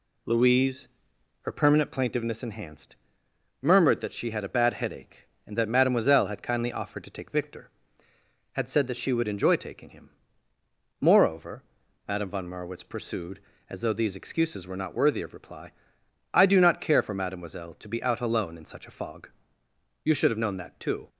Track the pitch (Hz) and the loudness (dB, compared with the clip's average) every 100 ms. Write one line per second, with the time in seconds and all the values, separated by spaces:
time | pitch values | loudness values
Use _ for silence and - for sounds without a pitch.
0 | _ _ - 117 123 123 131 131 - _ | _ _ -2 4 6 4 2 -4 -18 _
1 | _ _ _ _ - - 151 147 139 - | _ _ _ _ -10 2 4 4 2 -2
2 | 123 123 117 113 120 104 82 73 - - | -2 0 -2 -4 -6 -8 -10 -14 -20 -20
3 | _ _ _ _ _ _ 139 190 156 117 | _ _ _ _ _ _ 4 6 6 2
4 | 107 - 120 107 98 123 120 120 113 73 | -2 -6 -6 -4 -2 2 2 2 -6 -6
5 | - - _ _ - 104 107 127 131 120 | -16 -20 _ _ -6 -2 2 4 4 2
6 | 113 139 98 104 - 120 117 113 104 104 | 4 4 2 -4 -4 -2 -2 -4 -8 -10
7 | - - 87 147 143 - - _ _ _ | -12 -14 -4 -4 -4 -16 -20 _ _ _
8 | _ _ _ _ _ - 127 147 127 120 | _ _ _ _ _ -8 0 0 0 -2
9 | - 120 107 101 143 175 76 - - 76 | 0 0 0 0 0 0 -4 -14 -18 -20
10 | 71 _ _ _ _ _ _ _ _ _ | -20 _ _ _ _ _ _ _ _ _
11 | 151 208 120 80 85 117 _ _ _ _ | 6 6 6 2 -12 -14 _ _ _ _
12 | - 101 98 95 90 90 90 92 - 110 | -6 -4 -2 -4 -6 -8 -8 -10 -8 -10
13 | - 98 87 98 _ _ _ 98 113 104 | -6 -6 -6 -12 _ _ _ -4 -2 0
14 | 110 95 - - 160 98 87 92 92 113 | -2 -4 -8 -2 -2 -4 -8 -6 -6 2
15 | 147 113 82 87 - 80 85 _ _ _ | 2 2 -6 -10 -16 -16 -16 _ _ _
16 | _ _ _ - 190 190 175 - - 143 | _ _ _ 4 6 6 6 2 2 2
17 | - 98 92 90 85 90 85 82 104 117 | 2 -4 -4 -6 -10 -10 -10 -14 -8 -4
18 | 127 117 120 117 87 82 82 - - - | -2 -2 0 0 -2 -8 -14 -14 -16 -10
19 | 85 82 - _ _ _ _ _ _ _ | -10 -10 -20 _ _ _ _ _ _ _
20 | 151 151 147 110 113 95 90 _ 151 92 | -2 2 2 2 -2 -4 -8 _ -6 -4
21 | - | -6